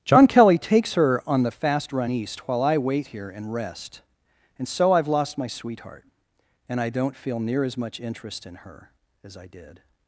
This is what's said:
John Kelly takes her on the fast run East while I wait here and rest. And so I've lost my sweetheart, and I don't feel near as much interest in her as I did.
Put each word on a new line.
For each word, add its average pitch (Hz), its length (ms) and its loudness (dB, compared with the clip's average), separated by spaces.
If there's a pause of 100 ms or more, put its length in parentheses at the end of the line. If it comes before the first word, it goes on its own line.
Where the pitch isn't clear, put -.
John 269 240 8
Kelly 208 300 8
takes - 380 0
her 131 320 2
on 135 160 2
the 120 80 0
fast 147 420 -4
run 123 180 -4
East 117 380 -8
while 127 160 -2
I 151 140 0
wait 135 300 -2
here 101 220 -12
and 107 240 -10
rest. 107 480 -10 (560)
And 131 100 -8
so 185 260 2
I've 160 140 2
lost 147 300 -2
my 131 100 -6
sweetheart, - 580 -14 (640)
and 123 140 -4
I 117 80 -2
don't 131 260 -4
feel 120 240 -6
near 120 240 -2
as 127 140 -4
much 117 220 -8
interest 113 460 -10
in 90 100 -16
her - 360 -20 (320)
as 98 140 -20
I 92 100 -18
did. 87 340 -20 (260)